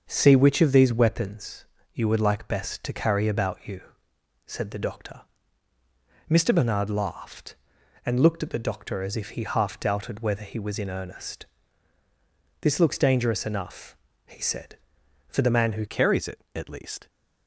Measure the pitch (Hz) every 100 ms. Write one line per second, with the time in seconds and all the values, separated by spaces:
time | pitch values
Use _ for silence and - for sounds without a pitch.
0 | - - 143 135 139 - 151 131 131 117
1 | 113 - 98 104 - - - _ _ -
2 | 110 110 104 104 - 98 - - - -
3 | 117 101 107 104 95 92 - 95 - _
4 | _ _ _ _ - - 104 104 98 -
5 | - - - _ _ _ _ _ _ _
6 | _ _ - 165 - 185 120 104 101 104
7 | 98 - - - - - _ _ _ _
8 | - 123 156 - 151 120 117 - - 101
9 | 98 107 101 - 107 117 101 - 107 101
10 | - 107 113 101 104 117 101 104 98 92
11 | 92 - - - - _ _ _ _ _
12 | _ _ _ _ _ _ 151 - 170 -
13 | 135 131 117 110 110 104 92 - - _
14 | _ _ _ - - - - - _ _
15 | _ _ _ - 123 117 113 104 107 -
16 | 165 190 - - _ - - - - -
17 | - _ _ _